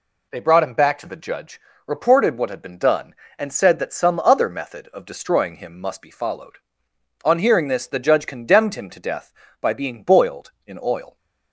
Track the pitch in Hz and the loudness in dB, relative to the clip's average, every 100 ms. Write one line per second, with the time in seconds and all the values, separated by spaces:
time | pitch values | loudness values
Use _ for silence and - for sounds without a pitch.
0 | _ _ _ 127 117 165 147 120 143 143 | _ _ _ -6 4 4 4 2 0 0
1 | - 90 - 76 80 - _ _ - - | -12 -14 -8 -8 -10 -20 _ _ -10 -4
2 | - 269 202 117 113 98 92 90 131 90 | 4 4 4 -2 -6 -8 -14 -2 0 0
3 | - _ - - 143 - 190 156 135 - | -6 _ -20 -12 -10 2 2 2 -4 0
4 | 175 170 - 277 104 87 - - - 98 | -2 2 4 4 2 -4 -12 -14 -16 -18
5 | 92 - - 170 92 80 87 87 95 - | -16 -14 0 0 0 -8 -18 -10 -10 -10
6 | 78 _ 117 80 67 _ _ _ _ _ | -20 _ -8 -6 -14 _ _ _ _ _
7 | _ _ 147 170 214 208 143 127 - 131 | _ _ 0 0 2 2 0 -4 -4 -4
8 | 131 156 147 127 117 202 220 - 98 90 | 2 2 0 -14 2 2 2 -6 -14 -10
9 | 90 73 - _ _ _ 117 113 139 117 | -8 -8 -10 _ _ _ -4 -2 -8 -8
10 | 98 185 95 71 - _ - 92 120 117 | 4 4 4 -2 -18 _ -18 -8 -6 -6
11 | - _ _ _ _ | -8 _ _ _ _